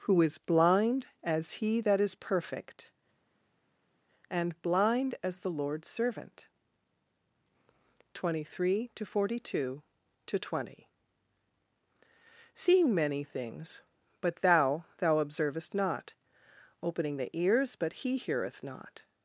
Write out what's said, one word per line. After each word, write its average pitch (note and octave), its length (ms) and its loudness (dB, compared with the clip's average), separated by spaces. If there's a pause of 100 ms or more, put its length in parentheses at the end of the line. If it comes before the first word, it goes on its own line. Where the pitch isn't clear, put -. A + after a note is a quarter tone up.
who F#3 180 4
is D#3+ 200 2
blind F#3+ 640 4 (180)
as D#3+ 300 -2
he A3 260 0
that G3+ 220 2
is G3+ 140 0
perfect, - 760 -6 (1400)
and E3+ 320 -2
blind A3+ 580 2
as F#3 180 -4
the F#3+ 100 -4
LORD's D3 380 -4
servant? A3 600 -6 (1700)
Twenty D#3+ 420 -4
three G3 400 0
to G#3+ 100 -8
forty G3+ 480 -2
two C#3 300 -4 (420)
to G3 140 -4
twenty - 480 -6 (1700)
Seeing F4 400 4
many D3 260 0
things, C3 600 -8 (400)
but E3+ 160 0
thou E3 480 4 (140)
thou D#3+ 180 4
observest D3+ 560 -2
not; G3 400 -2 (680)
opening D#3 360 -2
the C3+ 200 -4
ears, A3+ 380 2
but E3 180 -2
he B3+ 220 -4
heareth C3 480 -4
not. - 380 -14 (220)